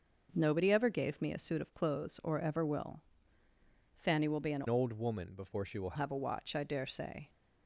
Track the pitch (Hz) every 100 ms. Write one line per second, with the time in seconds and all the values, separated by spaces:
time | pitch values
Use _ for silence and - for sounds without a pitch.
0 | _ _ _ 175 156 151 190 208 240 175
1 | 135 - 151 156 - 160 143 - 160 143
2 | 160 - 165 156 165 156 160 147 - -
3 | _ _ _ _ _ _ - - _ -
4 | - 156 151 151 151 143 131 120 127 107
5 | 117 107 87 95 95 104 98 107 92 85
6 | 143 139 131 107 - 147 147 143 131 -
7 | - - 147 _ _ _